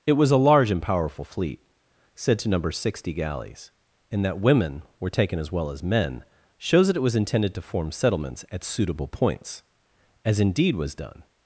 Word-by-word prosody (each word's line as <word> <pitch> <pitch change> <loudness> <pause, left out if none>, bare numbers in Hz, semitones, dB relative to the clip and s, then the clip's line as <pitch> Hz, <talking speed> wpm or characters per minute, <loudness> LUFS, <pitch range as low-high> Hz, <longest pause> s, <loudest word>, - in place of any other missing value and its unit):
It 150 - +6
was 145 -1 +5
a 135 - +8
large 135 -4 +7
and 90 -4 0
powerful 80 -3 -2
fleet, - - -6 0.5
said 115 - +1
to 115 - -3
number 90 -4 0
sixty 85 - -4
galleys; 75 -5 -7 0.4
and 100 -1 -1
that 95 0 -3
women 100 - +3 0.2
were 90 0 -4
taken 95 -5 0
as 80 -1 -6
well 85 -5 -3
as 70 +2 -10
men 90 - -1 0.3
shows 180 +3 +5
that 195 -3 +2
it 130 - 0
was 120 -2 +1
intended 105 -2 +1
to 95 - -8
form 85 -3 -5
settlements 75 -4 -1
at - - -9
suitable - - -3
points, - - -3 0.6
as, 105 -1 +2
indeed, 100 -3 +3
was - - -5
done. - - -13
95 Hz, 190 wpm, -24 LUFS, 80-115 Hz, 0.6 s, a